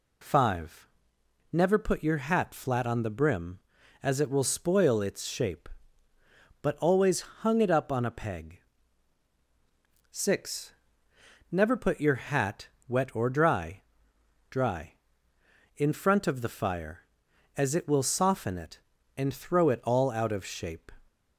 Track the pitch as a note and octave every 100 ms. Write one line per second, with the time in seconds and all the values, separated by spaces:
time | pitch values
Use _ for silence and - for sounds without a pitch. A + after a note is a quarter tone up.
0 | _ _ - D3 A#2+ F2+ D#2+ - - _
1 | _ _ _ _ _ D#3+ F#3 G#3 G#3+ F#3+
2 | D3+ D#3+ C3 F3 A2+ - - B2 A#2+ A#2+
3 | A2 G#2+ D3+ G2 E2+ F2+ _ _ - _
4 | - C3+ B2 C#3 B2+ - F3 G3 E3 A2
5 | G2+ - - - A2+ D#2+ - - - _
6 | _ _ _ _ _ _ D3 - D#3 F#3+
7 | F#3+ E3+ - - A3 A3+ G#3 D#3+ C3 C3
8 | A#2 - A2 E2+ D#2 E2+ _ _ _ _
9 | _ _ _ _ _ _ _ _ _ _
10 | _ - - F3+ - - - _ _ _
11 | _ _ - - _ F3 G#3+ B3 F#3+ D#3+
12 | D3 B2+ - C#3+ G2+ - - _ - B2
13 | C3 G#2+ B2 C3+ E3 A2+ D#2+ F#2+ _ _
14 | _ _ _ _ _ C3 B2+ F2 D2+ _
15 | _ _ _ _ _ _ _ - D3 D3
16 | G3 G3+ F#3 C3 A#2 - G#2 F2 D#2 D#2+
17 | _ _ _ _ _ - C#3 D#3+ D3+ C#3+
18 | B2+ - F#3+ F#3+ A2 F2+ D#2+ - _ _
19 | _ - C3+ C3 - F3 D#3+ A#2 - B2
20 | C3+ A2+ A2+ G2+ - - F2 E2 - -
21 | _ _ _